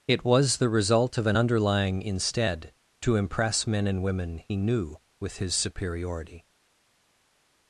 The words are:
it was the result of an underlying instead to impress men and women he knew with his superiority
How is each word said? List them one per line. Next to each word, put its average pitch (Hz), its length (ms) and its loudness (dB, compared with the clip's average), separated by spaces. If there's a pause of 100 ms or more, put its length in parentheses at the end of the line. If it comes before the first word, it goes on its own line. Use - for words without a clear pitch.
it 123 180 0
was 123 320 4
the 127 120 2
result 113 500 2
of 110 80 0
an 104 100 4
underlying 101 680 2
instead 95 720 -4 (280)
to 117 160 2
impress 110 500 0
men 104 200 0
and 95 140 0
women 90 380 -4
he - 160 -6
knew 98 420 -2 (220)
with - 200 -8
his 92 160 -4
superiority 87 920 -6 (1200)